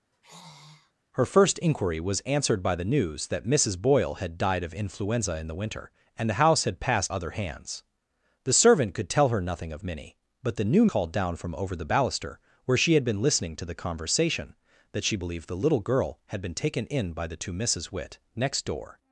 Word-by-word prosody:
Her 125 - +3
first 195 +3 +6
inquiry 115 - 0
was 95 +2 -2
answered 130 -7 +1
by 90 -2 +1
the 90 +1 -6
news 110 - -1
that - - -5
Missus 125 -9 +3
Boyle 135 +10 +3
had 85 -3 -8
died 95 -3 0
of 85 - -9
influenza 105 -3 -3
in 80 0 -9
the 80 - -9
winter, 105 +3 -8 0.3
and 115 -1 -1
the 110 - -2
house 155 -2 +6
had 110 -8 -4
passed - - 0
other - - -5
hands. - - -7 0.6
The 130 - +2
servant 225 - +7
could - - -6
tell 145 -2 +5
her 115 -6 -1
nothing 85 -2 -6
of 75 - -12
Minnie; 85 -5 -10 0.3
but - - -3
the 110 - -1
new 215 - +6
called 90 - 0
down 90 -3 -2
from 85 +1 -8
over 95 +1 -5
the 80 -2 -9
baluster, - - 0 0.2
where 130 -1 +2
she 165 - +5
had 150 -4 +5
been 110 -4 -2
listening 95 - +1
to 95 - -8
the 85 - -8
conversation, 85 - -1 0.4
that - - -4
she 110 - +1
believed 85 -3 -8
the - - -5
little - - +2
girl - - -1
had 105 - -7
been 90 -3 -8
taken 150 - -2
in 130 -12 -3
by 85 +1 -6
the 85 - -10
two 95 - -7
Misses 90 -3 -1
Witt - - -9 0.2
next - - -1
door. - - -8
100 Hz, 210 wpm, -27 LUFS, 85-130 Hz, 0.6 s, servant